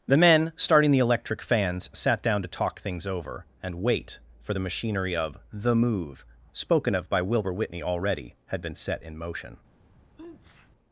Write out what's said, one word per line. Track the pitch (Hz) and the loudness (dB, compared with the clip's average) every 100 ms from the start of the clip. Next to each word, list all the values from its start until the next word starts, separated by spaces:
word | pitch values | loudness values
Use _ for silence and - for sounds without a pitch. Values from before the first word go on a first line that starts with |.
| - | 4
The | 143 | 6
men, | 175 160 160 | 8 6 2
starting | - - 156 151 | -2 4 6 6
the | 139 | 4
electric | 120 117 - 107 | 4 2 0 -8
fans, | - 117 95 90 - | 0 2 2 -2 -4
sat | - 139 113 | -2 0 0
down | 117 104 | 0 -2
to | 87 | -2
talk | - 101 - | -2 -4 -2
things | 101 87 95 | -8 -6 -4
over | 92 73 62 - _ | -6 -6 -12 -14 _
and | 92 87 | -8 -2
wait. | 110 104 - - - - | 0 0 -4 -16 -18 -18
For | - | -6
the | 98 | -4
machinery | 92 - 113 101 92 | -2 -4 -2 -2 -2
of | 85 80 - - | -2 -4 -6 -14
"the | 107 113 | -4 0
move" | 117 120 104 78 67 - - - | 2 2 0 -4 -12 -20 -20 -14
spoken | - - 160 - | -12 0 0 2
of | 95 90 | -2 0
by | 95 | -2
Wilbur | 92 113 95 | 0 0 -2
Whitney | 92 110 87 | -4 -4 -4
already | 78 90 98 80 62 _ _ | -4 -2 -2 -2 -6 _ _
had | 92 | -8
been | 85 | -6
set | 76 - 85 | -6 -6 -6
in | 82 78 | -8 -10
motion. | 85 82 57 62 _ _ _ - _ - 339 320 - - _ _ _ | -8 -8 -12 -18 _ _ _ -20 _ -20 -20 -20 -20 -20 _ _ _